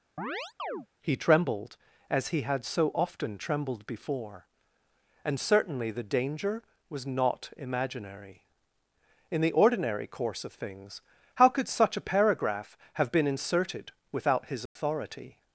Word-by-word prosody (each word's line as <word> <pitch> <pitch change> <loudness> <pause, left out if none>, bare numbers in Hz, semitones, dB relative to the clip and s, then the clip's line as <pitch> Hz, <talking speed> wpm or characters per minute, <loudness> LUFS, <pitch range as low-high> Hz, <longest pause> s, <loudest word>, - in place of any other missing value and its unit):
He 140 -5 0
trembled, 155 -10 +3 0.3
as 135 -1 +1
he 155 -5 0
had 135 -3 -2
so 160 -3 +2
often 110 - -2
trembled 130 -7 -3
before; 115 -2 -6 0.8
and 140 -3 -1
certainly 150 - +3
the 120 +2 -5
danger 155 - -1 0.3
was 140 -3 -7
not 130 -1 0
imaginary. 110 -8 -6 0.9
In 160 - 0
the 160 0 +3
ordinary 165 - +4
course - - -5
of - - -9
things, 100 +1 -11 0.3
how 255 +1 +10
could 265 0 -2
such 225 -3 +4
a - - -6
paragraph 190 - +2 0.2
have 150 -6 +1
been 155 -3 +4
inserted 175 - -1 0.2
without - - +1
his - - -6
authority? - - -6
135 Hz, 125 wpm, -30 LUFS, 115-170 Hz, 0.9 s, how